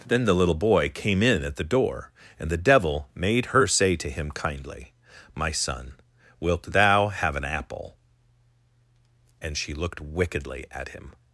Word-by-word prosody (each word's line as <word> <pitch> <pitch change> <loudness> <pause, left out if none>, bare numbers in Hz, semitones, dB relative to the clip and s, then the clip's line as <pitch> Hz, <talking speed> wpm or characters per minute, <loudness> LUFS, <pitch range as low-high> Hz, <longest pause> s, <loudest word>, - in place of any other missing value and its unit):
Then 120 +1 +1
the 105 - +4
little 90 -2 +2
boy 80 - +3
came 100 -2 -1
in 120 - +4
at 70 +1 -7
the - - -5
door, - - -1 0.3
and 80 - -7
the 85 - -1
Devil 80 - +3
made 110 +9 0
her - - +4
say 95 -2 +4
to - - -7
him 75 - -8
kindly, 70 - -9 0.4
"My - - -3
son, 65 -2 -4 0.5
wilt 85 +1 -2
thou 100 0 +4
have 90 -7 -2
an 70 -1 -5
apple?" 75 +7 -8 1.4
and 80 -3 -8
she 75 - -4
looked 85 +2 -8
wickedly 75 -2 -5
at - - -11
him. - - -18
85 Hz, 165 wpm, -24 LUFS, 75-100 Hz, 1.4 s, the